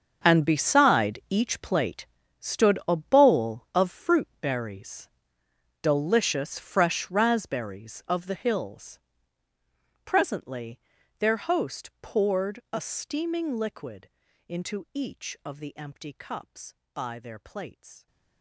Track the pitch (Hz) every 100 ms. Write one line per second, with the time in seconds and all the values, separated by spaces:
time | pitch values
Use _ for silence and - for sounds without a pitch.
0 | _ _ 170 165 151 151 - 285 277 139
1 | 104 - _ 196 240 - - 170 110 -
2 | - _ _ _ - - 214 190 - 170
3 | - 269 269 151 113 110 _ 175 185 -
4 | - 339 196 _ 143 127 110 98 - -
5 | - _ _ _ _ _ _ _ 156 147
6 | 151 226 - 143 147 - - 196 170 -
7 | - 185 233 233 - 131 110 98 113 -
8 | - 180 180 190 247 208 101 107 - -
9 | _ _ _ _ _ _ _ _ _ _
10 | - 359 311 196 - 127 117 120 _ _
11 | _ _ 214 220 - 349 147 - - _
12 | - 220 202 185 196 214 _ - - -
13 | - 294 339 339 330 233 220 - 131 101
14 | _ _ _ _ _ 175 180 202 - 285
15 | 240 - - - 156 143 147 - 143 -
16 | 147 - - 233 - - - _ _ -
17 | 127 117 117 110 - 208 160 _ - -
18 | _ _ _ _